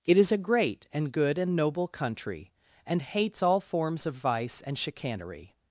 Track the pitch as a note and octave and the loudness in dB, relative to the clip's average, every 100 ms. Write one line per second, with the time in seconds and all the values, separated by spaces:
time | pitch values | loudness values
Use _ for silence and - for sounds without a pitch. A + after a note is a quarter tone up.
0 | - F3+ G3+ G#3 F#3 A#3+ D#3 - - - | 6 6 6 2 2 2 2 -2 -6 -4
1 | D3+ C#3 C#3+ D3+ F3+ F3 D3+ D3+ F3 - | -2 2 2 2 0 2 2 0 -6 -4
2 | C3 A2 - E2 F2+ _ _ _ - E3+ | -4 -4 -6 -8 -12 _ _ _ -2 -2
3 | C#3 G#3 G#3+ - F3+ G3 - E3+ D#3+ D#3+ | -2 -2 -2 2 2 2 0 -2 -2 -2
4 | E3 B2+ C3+ A#2 A#2+ - - C#3+ - - | -6 -2 0 0 -4 -8 -8 -6 -6 -6
5 | C3+ G#2+ F2 D#2 F2+ _ _ | -6 -6 -8 -12 -16 _ _